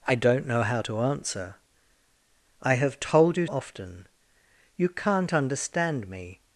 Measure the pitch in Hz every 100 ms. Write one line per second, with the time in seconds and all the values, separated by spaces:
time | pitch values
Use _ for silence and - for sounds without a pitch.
0 | - 123 120 127 139 117 110 120 107 110
1 | 127 143 - 101 92 - _ _ _ _
2 | _ _ _ _ _ _ 131 127 139 -
3 | - 156 165 170 170 139 - - 92 90
4 | 92 _ _ _ _ _ _ - 175 -
5 | 208 190 180 160 135 135 - 170 170 143
6 | 98 92 90 92 _